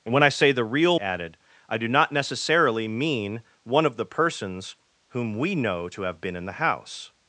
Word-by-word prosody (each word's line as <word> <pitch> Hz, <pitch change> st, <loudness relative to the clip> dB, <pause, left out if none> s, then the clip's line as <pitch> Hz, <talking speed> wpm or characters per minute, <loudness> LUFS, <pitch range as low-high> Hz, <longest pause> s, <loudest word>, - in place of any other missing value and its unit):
And 115 Hz, -, -5 dB
when 140 Hz, +2 st, +6 dB
I 145 Hz, -, +9 dB
say 140 Hz, 0 st, +5 dB
the 125 Hz, -3 st, 0 dB
real 165 Hz, +9 st, +3 dB
added, 90 Hz, -, -4 dB, 0.3 s
"I 110 Hz, -, -2 dB
do 115 Hz, +1 st, -3 dB
not 140 Hz, +4 st, +4 dB
necessarily 135 Hz, -4 st, +2 dB
mean 115 Hz, -3 st, -3 dB, 0.2 s
one 150 Hz, +6 st, +3 dB
of 150 Hz, -, -1 dB
the -, -, -4 dB
persons 105 Hz, -, -3 dB, 0.3 s
whom 115 Hz, -4 st, -5 dB
we 170 Hz, +8 st, -1 dB
know 90 Hz, -, -2 dB
to 100 Hz, +3 st, -10 dB
have 90 Hz, -3 st, -6 dB
been 90 Hz, -2 st, -6 dB
in 90 Hz, -, -10 dB
the 100 Hz, -, -8 dB
house. -, -, -3 dB
115 Hz, 205 wpm, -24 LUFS, 100-145 Hz, 0.3 s, I